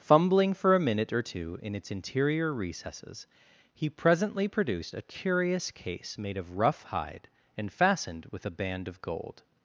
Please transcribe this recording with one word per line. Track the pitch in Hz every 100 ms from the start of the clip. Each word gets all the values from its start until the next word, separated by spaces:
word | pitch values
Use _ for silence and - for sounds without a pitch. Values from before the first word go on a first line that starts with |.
Fumbling | - 151 180 190 190
for | 190 190
a | 185
minute | 147 104 110
or | 120
two | - 92 82 90
in | 107 101
its | -
interior | 98 - 131 143 156 160
recesses, | 131 90 82 - - - - - _ _ _ _
he | _ 156
presently | - 170 170 202 196 208
produced | - 160 87 -
a | 101
curious | - - 190 180 180 180 -
case | - - 87 - -
made | 101 98
of | 87 92
rough | 117 -
hide | - 90 76 - - _ _ -
and | 104
fastened | - 180 185 - 82 -
with | 92
a | 104
band | 85 95 92 92
of | 90
gold. | - 82 - - _ _